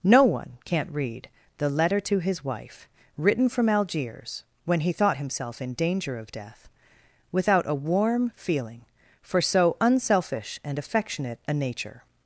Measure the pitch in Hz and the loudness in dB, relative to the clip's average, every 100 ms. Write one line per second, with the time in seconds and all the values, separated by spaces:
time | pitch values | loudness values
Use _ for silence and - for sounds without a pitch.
0 | 180 247 262 131 - 120 - 165 - 147 | 8 6 6 2 -6 -18 -4 -2 -2 -4
1 | 131 113 - _ _ - 147 143 170 202 | -6 -8 -16 _ _ -4 -2 2 2 0
2 | - 202 170 185 135 113 120 - - _ | 0 0 0 -2 -4 -8 -10 -20 -20 _
3 | _ - 165 208 254 - 226 214 196 160 | _ 0 0 2 0 2 2 2 0 -4
4 | 123 - - - _ _ - 170 165 - | -6 -10 -14 -16 _ _ -2 0 0 2
5 | 208 135 139 - 120 117 127 120 165 190 | 0 0 -6 -6 -8 -6 -8 -2 -2 0
6 | 147 120 110 113 104 - - _ _ _ | -4 -8 -10 -12 -14 -18 -20 _ _ _
7 | _ _ _ 185 196 190 - 143 147 185 | _ _ _ -2 4 2 2 -4 0 0
8 | 220 240 247 - - 147 113 117 - _ | 2 0 -2 -4 -2 -2 -2 -14 -20 _
9 | _ _ - 185 165 190 175 - 233 254 | _ _ -2 0 2 4 4 4 2 2
10 | - 196 - 117 - - 147 143 - 220 | 2 0 0 -8 -8 -10 -6 -6 -2 -2
11 | 208 - 127 117 - 147 135 120 101 120 | -2 -6 -6 -6 -4 -2 -2 -4 -10 -14
12 | _ _ | _ _